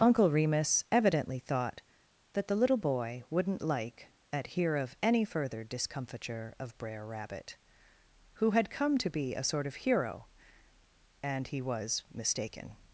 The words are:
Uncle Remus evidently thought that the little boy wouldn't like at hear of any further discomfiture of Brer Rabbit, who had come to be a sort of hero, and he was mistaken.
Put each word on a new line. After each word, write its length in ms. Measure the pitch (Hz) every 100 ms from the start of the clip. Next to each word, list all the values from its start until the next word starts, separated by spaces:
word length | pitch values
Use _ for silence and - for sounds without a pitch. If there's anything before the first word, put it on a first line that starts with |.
Uncle 300 | 240 233 185
Remus 520 | 151 156 151 156 - -
evidently 460 | 240 214 160 - 131
thought 440 | - 131 120 - _ _ _ _ _
that 140 | 202 196
the 80 |
little 200 | 202 254
boy 480 | 262 160 127 117 123 120
wouldn't 320 | 165 185 196
like 460 | 160 135 113 - - _ _
at 140 | 147 -
hear 280 | - 170
of 200 | 147 127 -
any 200 | 220 233
further 400 | 214 160 135 113
discomfiture 920 | 110 127 - 139 123 123 - 113 113 -
of 200 | 127 -
Brer 280 | 113 107 107
Rabbit, 520 | 110 104 98 - - _ _ - _ _ _ - -
who 160 | 220
had 180 | 214 208
come 280 | - 285 277
to 120 | 175
be 240 | 151 135
a 100 | 110
sort 220 | - 151 139
of 100 | -
hero, 520 | 262 226 117 - - - - - - _ _ _ _ _
and 260 | 143 135 131
he 120 | 139
was 420 | 127 113 110 - -
mistaken. 640 | - 110 - 110 - - - -